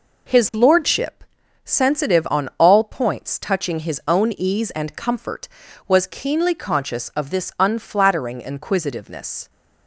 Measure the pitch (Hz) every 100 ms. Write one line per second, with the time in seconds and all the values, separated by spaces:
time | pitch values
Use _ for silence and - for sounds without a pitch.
0 | _ _ - 247 214 214 247 330 - -
1 | - _ - _ _ _ - - 262 294
2 | 262 170 160 147 139 _ 170 208 220 -
3 | 233 131 - - - 190 - 160 156 143
4 | - 175 226 - 185 202 214 156 151 -
5 | - 123 - - - - - - - 185
6 | 185 - 269 302 349 339 - 151 135 123
7 | - - 139 185 - - 190 226 - 202
8 | 196 180 123 123 - 139 - 190 151 117
9 | 101 78 - - - _ _ _